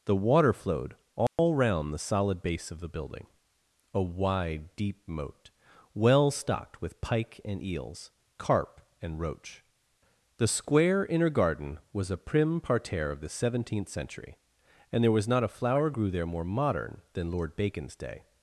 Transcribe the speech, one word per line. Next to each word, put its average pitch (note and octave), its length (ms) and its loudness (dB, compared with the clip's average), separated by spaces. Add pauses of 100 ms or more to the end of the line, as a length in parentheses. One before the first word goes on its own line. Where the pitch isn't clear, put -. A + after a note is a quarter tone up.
The G2+ 100 2
water A#2+ 360 4
flowed D2+ 440 -4 (200)
all E3 380 2
round F#2+ 400 2
the D#2 60 -6
solid G2+ 420 0
base E2+ 300 -4
of E2 80 -12
the E2 100 -10
building, - 380 -10 (680)
a G2 80 2
wide F2 760 -2
deep G2+ 320 -4
moat, D2+ 440 -8 (420)
well C3+ 380 6
stocked - 500 -6
with - 200 -8
pike - 440 -2
and G2+ 160 -4
eels, D#2 500 -8 (280)
carp - 420 0 (180)
and D#2+ 200 -6
roach. - 440 -8 (720)
The A#2 100 2
square F3 580 2
inner E3 240 2
garden D#2+ 500 0 (140)
was G2 160 -2
a F#2 80 -2
prim D#3 440 2
parterre E2+ 500 -2
of C#2+ 100 -8
the D#2 80 -10
seventeenth A#2 600 -4
century, - 500 -10 (520)
and A#2 120 2
there A2+ 80 6
was G#2+ 160 2
not B2 160 2
a G#2 120 -4
flower C#3 360 0
grew G#2+ 240 0
there F2 140 -2
more E2+ 180 -4
modern G2 580 -2 (120)
than E2+ 180 -4
Lord E2 240 -4
Bacon's G2+ 400 -4
day. A#1 260 -12 (200)